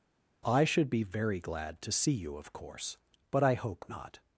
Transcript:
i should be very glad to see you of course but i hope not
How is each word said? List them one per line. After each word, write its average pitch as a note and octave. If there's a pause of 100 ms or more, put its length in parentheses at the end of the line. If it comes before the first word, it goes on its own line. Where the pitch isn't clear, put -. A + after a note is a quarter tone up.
(460)
i B2+
should D#3
be A#2
very G#2
glad D#2
to A2
see -
you E2
of D2
course - (320)
but C#3
i C3+
hope G#2
not - (180)